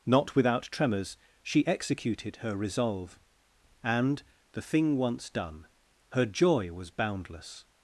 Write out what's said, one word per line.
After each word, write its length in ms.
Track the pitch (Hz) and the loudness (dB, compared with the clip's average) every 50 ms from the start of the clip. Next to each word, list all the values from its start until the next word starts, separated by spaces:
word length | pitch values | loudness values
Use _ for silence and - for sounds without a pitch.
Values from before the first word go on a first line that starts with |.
| _ | _
Not 300 | 117 123 139 143 - - | 6 6 6 6 6 2
without 280 | 139 120 123 120 123 - | 4 4 4 2 2 -2
tremors, 540 | - - - 156 123 104 98 95 - - _ _ _ _ _ _ | -6 -2 0 2 2 2 0 -2 -6 -10 _ _ _ _ _ _
she 240 | - - 151 143 | 2 2 2 4
executed 720 | 165 185 - - - 147 - - 120 104 - - 107 - | 4 0 -2 -2 -4 -4 -2 -2 -4 -4 -4 -6 -12 -10
her 180 | - - 113 101 | -6 -6 -6 -4
resolve, 640 | 98 107 101 - 131 123 113 101 95 90 87 - _ _ _ _ _ _ _ _ _ _ _ _ _ - | -4 -4 -2 -2 -2 -2 -2 -2 -6 -8 -12 -14 _ _ _ _ _ _ _ _ _ _ _ _ _ -2
and, 380 | 117 117 120 123 135 147 139 - _ _ _ _ _ - | 0 2 2 2 2 0 -2 -6 _ _ _ _ _ -10
the 80 | 113 | -10
thing 360 | - - - 156 160 156 147 | -6 0 0 2 2 2 2
once 320 | 131 127 120 120 123 - - | 2 0 -2 -2 -4 -10 -8
done, 380 | _ 117 95 80 78 78 78 _ _ _ _ _ _ _ _ _ - | _ -6 -6 -6 -10 -14 -18 _ _ _ _ _ _ _ _ _ 0
her 120 | 127 123 | 0 0
joy 460 | 107 98 - 170 180 165 120 95 87 | 0 2 2 4 4 4 2 0 -4
was 180 | 85 90 92 85 | -8 -10 -12 -10
boundless. 760 | _ - 113 107 101 95 87 - 87 78 - - - - - _ _ _ | _ -2 -2 -2 -2 -6 -8 -10 -14 -16 -16 -16 -18 -18 -20 _ _ _